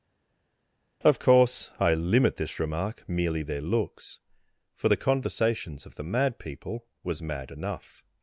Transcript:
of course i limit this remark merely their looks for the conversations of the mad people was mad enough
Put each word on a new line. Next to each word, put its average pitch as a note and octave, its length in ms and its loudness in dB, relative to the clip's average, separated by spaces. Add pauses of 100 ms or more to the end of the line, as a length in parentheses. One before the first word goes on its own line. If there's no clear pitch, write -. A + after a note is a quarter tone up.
(1040)
of D3 140 4
course - 640 4
i E2+ 160 4
limit F#2 400 2
this - 240 -6
remark E2 480 -4
merely E2+ 340 -2
their D2 180 -4
looks F#2 600 -4 (560)
for - 120 0
the G#2 100 6
conversations A2+ 920 -2
of - 80 -18
the D#2 80 -10
mad A#2+ 360 -2
people F2 460 -8 (180)
was E2 200 -4
mad D2 320 -6
enough E2+ 500 -8 (200)